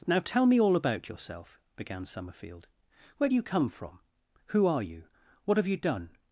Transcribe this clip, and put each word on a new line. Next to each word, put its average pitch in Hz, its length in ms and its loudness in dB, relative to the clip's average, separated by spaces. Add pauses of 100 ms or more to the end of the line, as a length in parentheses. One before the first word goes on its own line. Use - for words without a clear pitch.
"Now 175 100 2
tell 247 300 2
me 247 120 6
all 202 160 6
about 139 340 0
yourself," - 520 -14 (160)
began 92 300 -8
Summerfield. 87 640 -14 (500)
"Where 285 100 0
do 254 80 2
you 247 80 2
come 160 260 0
from? - 300 -12 (560)
Who 208 140 4
are 147 140 0
you? 82 240 -10 (380)
What 202 140 2
have 190 80 0
you 190 100 0
done?" 113 360 -4 (200)